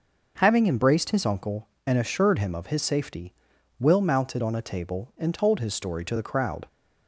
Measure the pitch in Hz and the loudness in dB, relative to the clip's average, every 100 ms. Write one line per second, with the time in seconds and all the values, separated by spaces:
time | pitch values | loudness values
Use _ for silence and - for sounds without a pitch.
0 | _ _ _ - 196 233 214 120 131 160 | _ _ _ 2 4 4 2 4 4 4
1 | - 208 113 101 107 104 - _ - 123 | 2 0 0 -2 -4 -6 -10 _ 0 0
2 | 117 - 202 165 101 85 - 151 - 143 | 0 2 2 2 0 -4 -4 -4 -2 -2
3 | 143 - 87 _ _ _ _ _ 131 190 | -4 -10 -12 _ _ _ _ _ 2 4
4 | 190 131 127 123 113 113 - 95 85 92 | 4 0 0 -2 -2 -2 -4 -8 -4 -6
5 | 123 - 165 175 214 214 110 - 95 85 | -8 -6 -4 0 2 2 -2 -4 -6 -6
6 | 87 117 - 135 117 78 - _ _ _ | -4 -6 -2 -2 -2 -6 -12 _ _ _